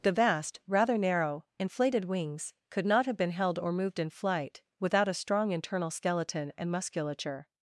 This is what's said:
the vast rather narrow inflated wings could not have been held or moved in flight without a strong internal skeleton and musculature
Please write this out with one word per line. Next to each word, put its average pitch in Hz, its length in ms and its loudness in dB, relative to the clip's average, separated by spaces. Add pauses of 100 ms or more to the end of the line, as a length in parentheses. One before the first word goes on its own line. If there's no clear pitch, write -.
the 202 80 4
vast 175 560 0
rather 220 300 4
narrow 170 480 2 (140)
inflated 233 460 0
wings 165 480 -4 (180)
could 190 160 0
not 226 180 4
have 247 120 -2
been 175 140 0
held 180 280 0
or 170 120 -2
moved 185 280 -2
in 160 100 -2
flight 175 540 -4 (160)
without 196 280 4
a 190 60 -2
strong 208 380 0
internal 170 400 -2
skeleton 165 680 -2
and 175 140 -4
musculature 147 760 -4 (180)